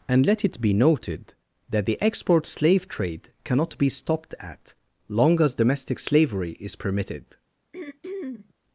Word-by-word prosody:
And 130 0 +4
let 210 +1 +2
it 195 -10 -1
be 105 -3 +1
noted, 115 - +1 0.4
that 105 -2 -1
the 110 - -2
export 175 -6 +2
slave 185 +5 +3
trade 85 - -6
cannot 155 +6 -1
be 140 - +2
stopped 160 +4 -3
at - - -15 0.3
long 140 +11 +3
as 150 -5 +3
domestic 130 +3 0
slavery 105 - +1
is 100 - -3
permitted. 100 0 -6
135 Hz, 135 wpm, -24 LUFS, 105-160 Hz, 0.4 s, And